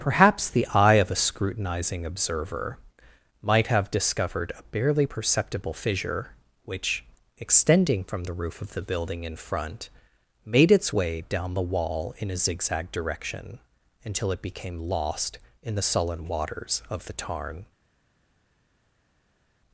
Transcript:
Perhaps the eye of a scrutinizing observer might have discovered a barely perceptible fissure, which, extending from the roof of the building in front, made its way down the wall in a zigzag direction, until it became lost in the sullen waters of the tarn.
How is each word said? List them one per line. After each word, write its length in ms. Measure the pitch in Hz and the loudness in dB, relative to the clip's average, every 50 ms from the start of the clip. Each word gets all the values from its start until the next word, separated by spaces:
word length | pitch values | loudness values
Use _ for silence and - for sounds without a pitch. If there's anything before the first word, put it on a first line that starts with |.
Perhaps 480 | - 143 123 156 185 208 208 - - - | 0 0 6 8 8 6 6 2 -6 0
the 160 | - 123 113 - - | 2 0 0 4 6
eye 220 | 101 101 107 110 | 8 8 10 8
of 160 | 107 95 - | 8 6 4
a 40 | 90 | 0
scrutinizing 920 | - - - - - 101 98 101 110 101 90 85 87 87 - - 87 85 | -2 -2 -2 0 -2 -2 -2 -2 -2 -4 -2 -2 -2 -2 -4 -4 -4 -6
observer 720 | 80 87 95 - - 85 78 78 92 85 62 - - 127 - - - _ _ - - - _ _ _ _ _ - | -6 -4 -4 -2 -2 -2 -4 -4 -4 -6 -6 -6 -6 -8 -10 -18 -20 _ _ -20 -20 -20 _ _ _ _ _ 0
might 240 | 104 107 113 110 | 2 4 4 4
have 240 | - 117 104 101 - | 4 2 2 2 2
discovered 600 | - 101 - - - - 95 87 - - 87 - - | 0 0 0 0 0 0 -2 -2 -2 -4 -4 -4 -8
a 60 | - - - | -12 -14 -6
barely 340 | - 104 120 147 147 151 | -4 0 0 2 4 2
perceptible 720 | 143 - - 113 - - - 110 - - - 98 - 82 | 2 2 0 -4 -2 0 0 0 0 -2 -4 -4 -4 -4
fissure, 640 | 80 - - 117 98 90 - 87 82 90 - - - - _ _ _ _ | -6 -2 -2 -2 0 0 -2 -2 -4 -4 -6 -8 -16 -20 _ _ _ _
which, 420 | _ - 95 92 - - - - - - - _ _ _ _ _ | _ -10 -8 -6 -4 -4 -4 -4 -8 -16 -20 _ _ _ _ _
extending 680 | - - - - - - 160 190 185 151 123 95 92 | -2 2 2 4 6 8 6 6 6 4 2 0 -2
from 180 | - - 92 | -4 -6 -6
the 100 | 87 87 | -4 -6
roof 300 | 85 90 85 85 - - | -4 -4 -4 -6 -4 -8
of 120 | - - - | -12 -8 -8
the 80 | 95 | -8
building 420 | 95 98 92 85 85 85 87 85 85 | -4 -4 -2 -2 -2 -4 -6 -6 -6
in 100 | 82 80 | -8 -8
front, 540 | - - - 95 80 78 78 92 - - - - - _ _ _ _ _ _ _ _ _ | -10 -6 -4 -4 -2 -2 -4 -6 -10 -14 -16 -16 -20 _ _ _ _ _ _ _ _ _
made 240 | 107 107 127 160 175 | 2 6 6 8 8
its 240 | 208 185 - - | 8 4 4 0
way 320 | - 104 90 82 82 80 78 - | 0 0 0 0 -2 -4 -4 -4
down 240 | 98 87 90 90 90 | -2 -2 -2 -2 -2
the 80 | 95 | -2
wall 520 | 90 87 92 90 82 82 82 80 82 104 - | -2 0 0 -2 -2 -2 -2 -4 -4 -6 -6
in 120 | - 113 98 | -6 -6 -4
a 60 | 92 | -2
zigzag 560 | 90 - 98 87 85 - - 87 80 85 - | -2 -2 -2 -2 -2 -4 -2 -2 -4 -4 -4
direction, 640 | - 87 80 80 71 - - - - - - - - - _ _ _ _ _ _ _ _ - | -6 -4 -4 -4 -4 -6 -8 -10 -10 -10 -10 -12 -14 -16 _ _ _ _ _ _ _ _ -10
until 280 | 113 98 - 113 95 | -8 -4 -2 -2 -2
it 100 | 92 - | -2 -2
became 480 | - 92 - - - 92 87 82 82 85 | -6 -10 -8 -8 -10 -8 -8 -6 -4 -2
lost 480 | 92 82 76 76 - - - - - - - - _ _ - | -2 -2 -2 -2 -2 -4 -6 -6 -8 -12 -20 -20 _ _ -6
in 120 | 120 107 | -4 -2
the 120 | 101 95 | -2 -2
sullen 380 | - - 98 85 85 85 82 80 | 0 0 0 0 0 -2 -6 -4
waters 580 | 87 85 78 78 - - - - - - - - - | -4 -2 -2 -2 -4 -6 -10 -6 -6 -6 -6 -4 -8
of 160 | 107 - - | -8 -8 -8
the 80 | - 101 | -10 -10
tarn. 520 | - - - 85 76 73 73 78 82 110 _ _ _ _ _ _ _ _ _ _ _ _ _ _ _ _ _ _ _ _ _ _ _ _ _ _ _ _ _ _ _ _ _ _ _ _ _ _ _ _ _ | -8 -6 -6 -6 -6 -6 -8 -10 -12 -14 _ _ _ _ _ _ _ _ _ _ _ _ _ _ _ _ _ _ _ _ _ _ _ _ _ _ _ _ _ _ _ _ _ _ _ _ _ _ _ _ _